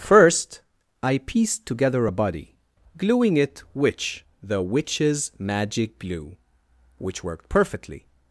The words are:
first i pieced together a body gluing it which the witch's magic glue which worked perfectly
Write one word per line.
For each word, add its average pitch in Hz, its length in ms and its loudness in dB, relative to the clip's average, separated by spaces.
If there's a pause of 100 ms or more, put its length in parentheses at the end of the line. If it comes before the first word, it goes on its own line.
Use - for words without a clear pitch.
first - 600 6 (400)
i 131 160 0
pieced - 480 -2
together 127 400 0
a 107 80 0
body 92 420 -4 (440)
gluing 214 400 2
it - 240 -2 (100)
which - 540 -2 (160)
the 98 180 -2
witch's 147 800 -2
magic 104 600 -4
glue 85 380 -10 (640)
which - 260 -8
worked 85 240 -10
perfectly - 580 -4 (240)